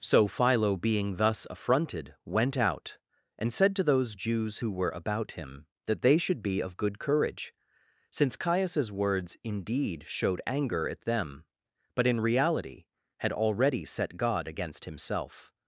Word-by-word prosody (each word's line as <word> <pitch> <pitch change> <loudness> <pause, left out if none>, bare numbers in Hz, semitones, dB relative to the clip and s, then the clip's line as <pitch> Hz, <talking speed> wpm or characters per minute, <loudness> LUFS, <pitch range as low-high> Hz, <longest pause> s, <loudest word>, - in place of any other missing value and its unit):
So 105 - +6
Philo 115 -3 +3
being 100 -1 0
thus 110 +1 +2
affronted, 105 - -1
went 125 +5 +1
out, 120 -4 0 0.4
and 115 +2 -2
said 195 +5 +4
to 190 - +2
those 130 - +2
Jews 110 +1 -2
who 115 -3 -2
were 90 -2 -1
about 105 +5 -4
him, 70 -2 -12 0.2
that 110 - 0
they 140 +5 +7
should 175 -6 0
be 100 -1 -1
of 95 -1 -6
good 105 -1 -2
courage, 150 +1 0 0.6
since 145 -4 +1
Caius's 170 - +1
words 100 -3 -1
indeed 105 - -3
showed 90 - 0
anger 135 -1 0
at - - -8
them, 85 -11 -3 0.5
but 125 0 +3
in 120 -2 +3
reality 120 - +1 0.3
had - - -1
already 115 +5 +2
set - - -4
God - - 0
against - - -6
himself. - - -4
110 Hz, 155 wpm, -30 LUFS, 100-130 Hz, 0.6 s, they